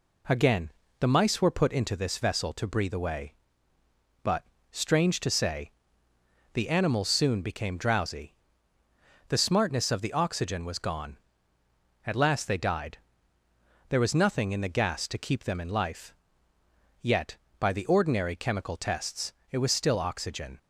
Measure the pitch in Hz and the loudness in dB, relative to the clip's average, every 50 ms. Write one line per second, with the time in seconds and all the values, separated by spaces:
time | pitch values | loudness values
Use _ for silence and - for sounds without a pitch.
0 | _ _ _ _ _ - 135 123 143 131 117 90 80 76 - _ _ _ _ _ | _ _ _ _ _ 0 2 4 6 4 4 2 -2 -6 -12 _ _ _ _ _
1 | - 127 131 156 208 214 - - 190 170 - - 156 131 - 139 113 - 110 87 | 2 4 4 4 4 2 2 2 2 2 4 4 2 2 2 0 0 -2 -2 -2
2 | 95 90 - - - 104 - - - 82 - - 120 98 - 113 101 95 104 90 | -2 -4 -2 0 0 0 0 0 -4 -4 -4 -4 -6 -2 -2 -2 -2 0 -2 -4
3 | 87 85 80 73 71 71 _ _ _ _ _ _ _ _ _ _ _ _ _ _ | -4 -4 -4 -6 -8 -12 _ _ _ _ _ _ _ _ _ _ _ _ _ _
4 | _ _ _ _ _ 104 92 - _ _ _ _ _ _ - - - - 160 156 | _ _ _ _ _ 0 0 0 _ _ _ _ _ _ -8 -8 0 2 4 4
5 | 170 180 170 - - 165 - - - 87 76 73 73 - _ _ _ _ _ _ | 4 4 2 0 -2 -2 0 0 0 0 -2 -4 -10 -12 _ _ _ _ _ _
6 | _ _ _ _ _ _ _ _ _ _ _ 120 107 - 156 185 190 151 123 107 | _ _ _ _ _ _ _ _ _ _ _ -4 -2 0 2 2 4 4 2 2
7 | 95 - - - 151 139 117 101 82 104 - - 110 98 90 85 - 120 113 104 | 2 0 2 4 4 4 2 2 -2 -4 -6 -4 -4 -4 -4 -2 0 2 2 2
8 | 85 - - 73 73 - _ _ _ _ _ _ _ _ _ _ _ _ _ _ | 0 -2 -6 -10 -12 -14 _ _ _ _ _ _ _ _ _ _ _ _ _ _
9 | _ _ - _ _ _ - 117 - - 175 202 220 175 135 127 - - 123 95 | _ _ -20 _ _ _ 0 0 2 4 4 2 2 2 0 -2 0 0 0 -2
10 | 104 107 - 147 170 170 - - 123 92 98 87 85 87 85 - - 98 82 78 | -2 -2 0 0 -2 0 -2 -4 -4 -4 -4 -4 -4 -6 -8 -4 -4 -4 -4 -4
11 | 73 71 71 _ _ _ _ _ _ _ _ _ _ _ _ _ _ _ _ _ | -8 -10 -14 _ _ _ _ _ _ _ _ _ _ _ _ _ _ _ _ _
12 | _ 113 104 117 139 156 151 - - - 104 90 107 101 85 78 73 78 - - | _ -4 0 2 2 2 2 0 -2 -4 -4 0 0 -2 -2 -2 -6 -10 -14 -16
13 | _ _ _ _ _ _ _ _ _ _ _ _ _ _ _ _ _ _ 135 127 | _ _ _ _ _ _ _ _ _ _ _ _ _ _ _ _ _ _ 2 2
14 | 120 110 - 151 190 202 - - 110 98 98 101 101 95 87 123 110 90 78 - | 2 4 4 4 4 4 2 0 -2 0 -2 -2 -4 -2 0 0 0 0 0 -4
15 | - - - - - - 143 - - - 95 90 85 85 101 107 95 82 - - | -6 -6 -8 -8 -2 -2 -4 -2 -2 -4 -4 -4 -4 -2 -2 -2 -2 -2 -4 -10
16 | - - _ _ _ _ _ _ _ _ _ _ _ _ _ _ _ _ _ _ | -16 -20 _ _ _ _ _ _ _ _ _ _ _ _ _ _ _ _ _ _
17 | - 120 113 90 73 - - _ _ _ _ _ - 98 95 101 95 - 175 196 | 0 2 2 2 2 -4 -14 _ _ _ _ _ 0 0 0 0 0 2 4 4
18 | 190 160 127 101 90 87 87 - - 127 107 98 - - 90 - - - - - | 4 4 2 2 0 -2 -4 -4 -2 -2 -2 -2 -4 -6 -8 -6 -4 -4 -4 -4
19 | - - - - - - _ _ _ _ - 131 127 135 - - - 156 120 95 | -6 -10 -8 -8 -10 -10 _ _ _ _ -2 -2 0 0 0 0 2 0 0 2
20 | 82 90 - - - - - - 80 65 65 - _ | -2 -4 -4 -6 -8 -8 -8 -10 -10 -12 -14 -16 _